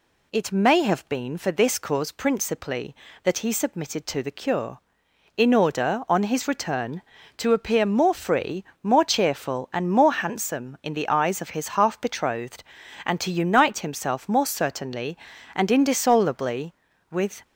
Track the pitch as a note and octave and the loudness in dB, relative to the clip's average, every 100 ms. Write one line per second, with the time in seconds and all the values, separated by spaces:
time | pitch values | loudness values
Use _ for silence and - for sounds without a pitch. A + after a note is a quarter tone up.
0 | _ _ _ A3 - G3 G#3+ E4 C4+ D#3+ | _ _ _ -4 0 2 4 4 4 0
1 | _ C#3 B2 D#3+ G3 E3 A#3+ - - C#3+ | _ -6 -6 -4 -4 2 0 0 -2 -2
2 | D3+ - C#4 B3 - D#3+ - B2+ - - | -2 -2 -2 -2 -4 -6 -6 -8 -8 -16
3 | - - F#3 F3+ A3+ A3+ C#4+ F3 D3+ D#3 | -20 -4 -2 0 -4 -2 -4 -4 -8 -8
4 | - C#3+ C3 - - F#3+ A#2 C3 _ _ | -6 -6 -6 -6 -2 -2 -2 -10 _ _
5 | _ _ _ - A#3+ A#3+ E3+ C#3 B2+ G#3+ | _ _ _ 0 4 6 4 2 -2 -2
6 | - F3+ G#3 B3+ - C4+ - C3 A#2 E3 | 0 0 2 -2 -2 -4 -4 -4 -4 -8
7 | _ - - - A#3 A3+ - A3 G3+ G#3+ | _ -20 -20 -4 0 0 2 2 2 4
8 | F4 F4 - D3 - F3+ - _ G3 C4+ | 2 2 -2 -2 -2 -10 -12 _ 2 4
9 | E4 - F3 C#3 - B2+ - F3 F3+ G#3 | 4 2 2 0 -4 -6 -4 -4 2 4
10 | D4+ - F3+ A#3+ - C#3 B2+ C#3 D#3+ D3+ | 4 4 -6 -6 -8 -8 -10 -12 -8 -6
11 | - D3+ D#3+ G3 E3 D#3 - - G#3+ - | 0 0 0 -2 -8 -8 -4 2 2 0
12 | A#3+ - C#3 A#2 A#2+ - - - - - | -8 -2 -4 -4 -8 -14 -20 -20 -20 -10
13 | - F3 - E3+ E3+ A3+ D4 - D#3 C#3+ | -4 -4 -2 -2 4 4 4 0 -8 -6
14 | C#3+ C3 - A3+ C#4 - D3 - C3+ A#2+ | -4 -4 0 0 0 -2 -2 -2 -8 -8
15 | B2 - - - - - F#3+ C4 C#4 B3+ | -8 -10 -18 -20 -10 -2 2 4 4 2
16 | B3+ A#3 F3+ B2+ C3 A#2+ D#3+ _ _ _ | 4 4 4 0 -4 -4 -8 _ _ _
17 | _ F3 G3 - _ | _ -4 -4 -6 _